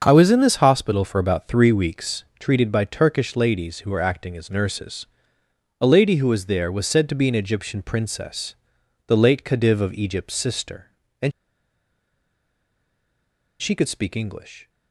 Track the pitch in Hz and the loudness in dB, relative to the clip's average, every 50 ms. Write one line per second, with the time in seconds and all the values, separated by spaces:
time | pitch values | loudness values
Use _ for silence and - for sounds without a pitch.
0 | - 143 139 156 180 185 226 254 269 254 - - - 135 135 - - - 101 98 | 6 8 8 8 8 6 4 4 4 2 2 4 4 4 4 2 -2 -2 -2 -2
1 | 98 - - 98 92 95 90 80 _ - - 120 120 117 110 101 90 82 85 - | -2 -2 -2 -2 0 0 -2 -2 _ -2 2 4 4 4 4 2 0 -2 -4 -8
2 | - - - - _ _ _ _ - - 139 120 123 107 104 107 104 - - - | -10 -10 -10 -10 _ _ _ _ -2 0 2 2 2 0 0 -2 -2 -2 0 0
3 | 160 156 - 147 127 - - 120 117 120 110 90 85 85 82 - - 101 98 85 | 0 2 2 0 -6 -4 -2 0 0 0 0 -2 -4 -8 -10 -12 -8 -6 -4 -2
4 | 87 92 90 - - 92 87 85 80 - 95 101 104 98 - - - - - - | -2 -2 -4 -4 -10 -12 -12 -12 -12 -6 -4 -2 -2 -2 -4 -8 -12 -12 -14 -16
5 | - _ _ _ _ _ _ _ _ _ _ _ _ _ _ _ 123 127 151 190 | -16 _ _ _ _ _ _ _ _ _ _ _ _ _ _ _ 2 4 6 6
6 | 220 202 190 143 131 127 117 104 92 92 101 90 87 87 92 101 98 - - 156 | 6 4 2 0 2 0 0 -2 -2 -4 -4 -2 -2 -4 -4 -6 -6 0 0 0
7 | 156 143 151 135 139 131 120 110 98 98 113 104 - - - 101 - - - 113 | 0 0 -2 -2 -2 0 0 -2 -2 -4 -4 -6 -6 -8 -10 -10 -8 -6 -6 -6
8 | 113 107 - - 82 78 - - - - - _ _ _ _ _ _ _ _ _ | -4 -6 -8 -12 -12 -12 -12 -12 -12 -12 -16 _ _ _ _ _ _ _ _ _
9 | _ _ 120 107 113 123 139 131 _ - 139 120 113 113 110 104 101 92 - 104 | _ _ 2 4 6 4 4 2 _ -4 -2 0 2 2 2 2 -2 -4 -4 -6
10 | 104 95 98 92 - - - - - 127 - - - - 90 90 _ _ _ _ | -6 -4 -4 -8 -8 -8 -10 -6 -6 -6 -6 -8 -10 -12 -16 -18 _ _ _ _
11 | _ _ _ _ - 143 - _ _ _ _ _ _ _ _ _ _ _ _ _ | _ _ _ _ -6 -6 -6 _ _ _ _ _ _ _ _ _ _ _ _ _
12 | _ _ _ _ _ _ _ _ _ _ _ _ _ _ _ _ _ _ _ _ | _ _ _ _ _ _ _ _ _ _ _ _ _ _ _ _ _ _ _ _
13 | _ _ _ _ _ _ _ _ _ _ _ _ - - 208 - 160 - - _ | _ _ _ _ _ _ _ _ _ _ _ _ -6 -6 -2 -2 -2 -4 -2 _
14 | 107 92 - 113 110 101 - - - - - - - _ _ _ _ _ | -6 -6 -6 -8 -8 -8 -10 -14 -18 -20 -20 -20 -20 _ _ _ _ _